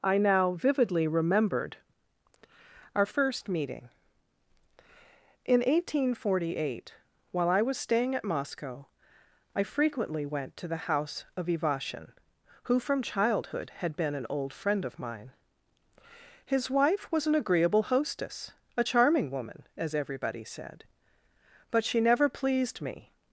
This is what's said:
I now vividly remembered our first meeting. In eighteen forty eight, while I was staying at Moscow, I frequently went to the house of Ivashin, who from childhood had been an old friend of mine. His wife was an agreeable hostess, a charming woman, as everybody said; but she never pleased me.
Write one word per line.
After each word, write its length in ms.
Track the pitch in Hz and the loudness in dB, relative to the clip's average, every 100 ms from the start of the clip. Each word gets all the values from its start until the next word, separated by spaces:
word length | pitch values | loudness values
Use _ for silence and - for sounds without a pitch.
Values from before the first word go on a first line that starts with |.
I 140 | 185 202 | 2 4
now 360 | 208 190 185 | 4 4 4
vividly 540 | 175 254 285 226 175 160 | 2 2 4 2 2 2
remembered 680 | 165 165 196 214 123 143 - _ _ _ _ _ _ - - - - - | 2 4 2 2 0 -4 -10 _ _ _ _ _ _ -20 -20 -20 -20 -6
our 100 | - | 0
first 420 | 202 - 269 - - | 0 2 0 -2 -4
meeting. 420 | 175 139 120 120 _ _ _ _ _ _ _ _ - - - - - _ _ | -4 -2 -8 -14 _ _ _ _ _ _ _ _ -20 -20 -20 -20 -20 _ _
In 180 | - 247 | 2 2
eighteen 520 | 247 320 339 294 262 | 4 2 2 0 0
forty 360 | 240 208 185 170 | 0 0 0 0
eight, 420 | - 151 120 - - _ _ _ | -2 -4 -4 -12 -20 _ _ _
while 160 | 180 175 | 0 2
I 140 | 190 | 2
was 160 | 233 262 | 2 -2
staying 380 | - 233 254 | 0 0 2
at 100 | 262 | -2
Moscow, 600 | 208 156 143 - 139 127 139 _ _ _ _ _ _ | -2 -2 -4 -8 -10 -10 -16 _ _ _ _ _ _
I 60 | - | -4
frequently 640 | 202 - 302 294 - 156 | -2 0 0 0 -4 -4
went 320 | 147 143 131 - | -4 -4 -6 -10
to 100 | 165 | -6
the 200 | 165 - | -6 0
house 380 | 147 147 - - - | 0 0 -10 -10 -6
of 100 | 170 | -2
Ivashin, 680 | 165 156 135 - 82 80 _ _ _ _ - | 0 0 -2 -4 -10 -14 _ _ _ _ -16
who 160 | - 247 | 0 0
from 240 | - 277 | 2 -2
childhood 720 | - 202 220 196 - 104 - - | -2 0 2 0 -2 -6 -8 -6
had 180 | 175 | -6
been 200 | 151 151 | -2 -2
an 100 | 143 120 | -2 -4
old 260 | 147 139 | -4 -4
friend 320 | - 202 208 | -4 -2 0
of 120 | 139 - | -2 -6
mine. 340 | 123 110 117 _ _ _ _ _ _ _ - - - - | -8 -8 -14 _ _ _ _ _ _ _ -20 -20 -20 -20
His 260 | - 269 247 | -2 -2 0
wife 400 | 269 285 403 - | 2 2 2 0
was 160 | 320 311 | -2 2
an 80 | |
agreeable 480 | 302 - 175 170 208 | 0 2 4 4 2
hostess, 720 | 208 254 294 - - - - - _ | 2 0 0 -6 -10 -10 -14 -18 _
a 80 | - | -4
charming 520 | 233 240 262 330 143 | 0 4 4 4 0
woman, 320 | 135 113 - - - | -4 -8 -12 -18 -6
as 200 | 160 151 | -2 -2
everybody 480 | 139 135 117 113 | -4 -4 -4 -6
said; 400 | 110 - - - - _ _ _ _ _ _ - _ | -10 -12 -12 -14 -20 _ _ _ _ _ _ -20 _
but 120 | 226 | 0
she 160 | - 233 | 2 2
never 280 | 226 240 285 | 4 4 4
pleased 520 | - 269 262 254 - | 2 0 2 0 -4
me. 300 | 143 - - _ _ | -8 -8 -16 _ _